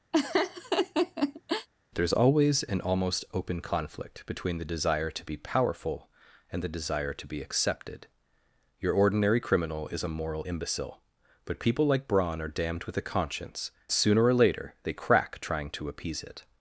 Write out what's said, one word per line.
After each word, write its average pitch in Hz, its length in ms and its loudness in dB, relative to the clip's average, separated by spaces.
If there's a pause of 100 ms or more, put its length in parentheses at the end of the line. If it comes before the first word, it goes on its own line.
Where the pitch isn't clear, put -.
(1900)
"There's - 200 2
always 143 500 4
an 95 180 -2
almost 92 420 0 (100)
open 87 280 -2
conflict - 640 -6
between 87 320 -4
the 80 80 -6
desire 78 460 0
to - 120 -10
be 76 140 -6
powerful - 720 -2 (420)
and 87 120 -4
the 90 40 -4
desire 76 460 -4
to - 140 -12
be 73 120 -6
accepted; - 680 -4 (720)
your 90 160 0
ordinary 104 440 4
criminal 78 500 0
is 85 120 -4
a 82 60 -4
moral 80 360 -4
imbecile, 80 560 -6 (440)
but - 140 -4
people 143 300 2
like 139 180 2
Braun 87 340 2
are 78 80 -4
damned 82 360 -4
with - 120 -6
a 82 60 -2
conscience, - 720 -4 (180)
sooner 107 320 4
or 123 100 6
later 110 400 4 (120)
they 80 80 -4
crack - 460 2
trying 76 300 -4
to 73 180 -8
appease 76 360 -6
it." - 220 -16 (160)